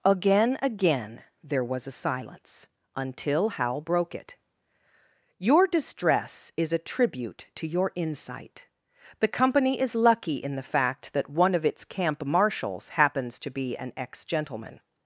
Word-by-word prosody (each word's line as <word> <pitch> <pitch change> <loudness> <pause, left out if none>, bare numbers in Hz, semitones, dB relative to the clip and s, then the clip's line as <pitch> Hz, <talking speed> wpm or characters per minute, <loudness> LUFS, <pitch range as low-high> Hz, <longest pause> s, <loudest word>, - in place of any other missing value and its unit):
Again 200 +6 +4
again 160 - 0 0.2
there 140 -4 -1
was 130 0 -4
a 135 - -5
silence, 130 0 -2 0.3
until 145 - 0
Hal 125 - -2
broke 175 +2 -1
it. - - -11 1.0
"Your 295 - +6
distress 335 -5 +1
is 165 0 0
a 165 - +2
tribute 160 - -2
to 160 - -5
your 180 +4 0
insight. 165 - -4 0.5
The 220 - +4
company 260 +3 +3
is 260 -3 0
lucky 230 - +4
in 140 +2 -6
the 135 0 -7
fact 130 0 -1
that 140 -1 -1
one 180 +6 +3
of 170 -3 0
its - - 0
camp 155 -5 -2
marshals 185 +9 +1
happens 135 -5 +3
to 140 - -7
be 130 -1 -4
an 125 -2 -9
ex 125 -1 -5
gentleman." 140 -9 -5
160 Hz, 150 wpm, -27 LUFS, 135-205 Hz, 1.0 s, Your